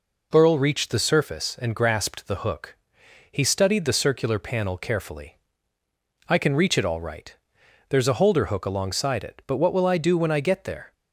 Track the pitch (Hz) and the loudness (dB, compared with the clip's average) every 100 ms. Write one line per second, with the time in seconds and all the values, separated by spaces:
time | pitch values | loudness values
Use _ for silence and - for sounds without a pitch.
0 | _ _ _ 160 160 156 143 - - 120 | _ _ _ 6 6 6 2 0 -2 -2
1 | - 156 147 78 - - 117 107 117 107 | 2 2 0 -6 -8 -4 -6 0 2 2
2 | - - - 95 110 85 - _ _ _ | -2 -8 -6 -4 -4 -6 -12 _ _ _
3 | - - _ - 135 - 190 214 151 - | -20 -20 _ -2 -2 2 2 2 0 0
4 | 143 131 117 107 - 117 98 92 - 104 | 0 -2 -2 -2 -2 -4 -4 -6 -4 -4
5 | - 76 73 _ _ _ _ _ _ _ | -4 -14 -16 _ _ _ _ _ _ _
6 | _ _ - 175 156 139 185 - 95 82 | _ _ -2 0 2 2 2 2 0 -4
7 | 82 76 - - _ _ _ _ _ 135 | -6 -10 -18 -20 _ _ _ _ _ 0
8 | 123 123 202 165 104 101 98 95 95 - | 0 2 2 2 0 -4 -4 -4 -4 -4
9 | 139 117 - - - 131 175 185 180 180 | -4 -4 -8 -16 -6 0 2 2 0 2
10 | 156 175 165 151 143 190 - 76 - _ | 2 2 0 0 -2 -4 -6 -10 -14 _
11 | _ | _